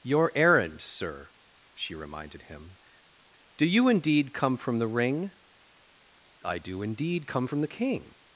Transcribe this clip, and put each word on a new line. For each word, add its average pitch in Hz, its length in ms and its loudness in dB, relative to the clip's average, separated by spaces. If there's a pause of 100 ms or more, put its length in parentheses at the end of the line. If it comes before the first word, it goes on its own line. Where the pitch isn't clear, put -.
"Your 151 340 2
errand, 135 460 4
sir?" 71 500 -6 (420)
she - 200 -10
reminded 76 500 -12
him. 80 340 -18 (800)
"Do 160 100 4
you 233 220 4
indeed 151 440 4
come 131 240 2
from 117 220 -2
the 117 80 2
ring?"" 127 440 0 (1120)
I 87 140 -4
do 92 240 -8
indeed 147 440 -4
come 127 200 -2
from 143 160 -4
the 151 80 -2
king. 226 480 -6 (200)